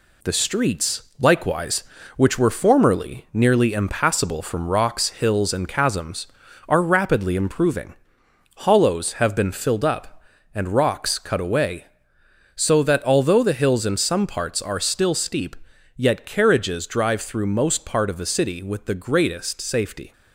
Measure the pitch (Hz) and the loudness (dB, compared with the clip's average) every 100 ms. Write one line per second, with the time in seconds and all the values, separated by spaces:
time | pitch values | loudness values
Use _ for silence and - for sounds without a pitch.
0 | _ _ - - - 208 220 95 - - | _ _ -4 -2 -2 0 0 0 -4 -6
1 | - - 135 175 95 80 80 - - - | -12 0 2 4 0 -4 -4 -6 -8 -20
2 | - - 127 - 120 - 190 277 160 90 | -16 2 2 4 0 4 4 6 6 2
3 | - 123 _ 107 123 123 120 104 98 - | -4 -14 _ 2 4 4 2 0 -4 0
4 | 156 - 90 80 - 87 85 98 113 - | -2 0 -4 -6 -6 -6 0 0 0 -2
5 | - - 113 104 101 92 90 - 139 98 | -6 -2 0 2 0 -2 -4 0 0 -2
6 | 80 - - _ - - - 160 170 185 | -8 -12 -14 _ -20 -20 0 0 4 0
7 | 196 120 92 90 98 - 170 107 58 - | 2 0 2 0 -2 0 0 0 -10 -20
8 | _ _ _ _ _ - - 214 135 85 | _ _ _ _ _ -6 4 6 4 2
9 | 85 - 117 101 98 - 143 113 147 123 | -6 0 0 2 -2 -2 -2 0 0 -2
10 | - - _ _ _ 107 92 110 147 95 | -10 -20 _ _ _ -6 0 2 0 -2
11 | - - - 95 87 127 123 87 _ _ | -6 -6 -4 -6 -2 -2 -2 -6 _ _
12 | _ _ _ _ _ - - 156 143 143 | _ _ _ _ _ -6 2 2 4 2
13 | 127 135 135 214 233 131 139 123 107 98 | 4 4 4 4 2 2 2 2 0 -2
14 | - 185 202 - 82 - - 98 - - | -2 0 -2 -4 -6 -6 -6 -4 -4 -2
15 | 185 156 - 143 85 - - _ _ - | -2 0 -4 -6 -6 -10 -18 _ _ 0
16 | 123 110 - 202 220 147 98 85 - 117 | 0 0 -4 2 4 4 0 -6 -4 -2
17 | 110 110 - 113 101 104 151 - - 117 | 0 -2 -4 -2 0 0 0 -2 -2 -2
18 | 104 87 87 - 151 87 95 104 - 92 | -2 -4 -4 -2 -2 -4 -8 -8 -4 -6
19 | 117 156 135 85 - - - 123 101 - | -2 0 0 -2 -10 -10 -4 -2 -4 -8
20 | 64 _ _ | -18 _ _